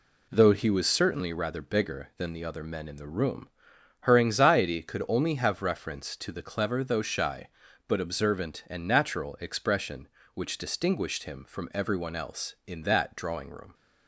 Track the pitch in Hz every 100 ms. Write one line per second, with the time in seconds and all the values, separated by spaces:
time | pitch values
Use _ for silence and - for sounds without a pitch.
0 | _ _ _ 101 110 98 113 95 85 -
1 | 180 - 90 82 82 80 76 104 98 69
2 | 76 _ 87 82 82 80 80 80 78 73
3 | 73 87 131 - - _ - - _ _
4 | - 120 117 104 143 156 90 82 - 95
5 | - 117 165 143 120 95 92 85 - 71
6 | - - - 85 - - 107 123 131 113
7 | 107 - 78 65 - _ - - _ 101
8 | 87 87 107 95 85 - - 85 87 127
9 | 151 87 71 - 87 - - 101 - 71
10 | - _ - - 87 - 87 - 175 165
11 | 85 - - 69 67 - 87 101 98 95
12 | 85 82 73 - - - - 82 82 104
13 | - - 87 82 69 - - - _ _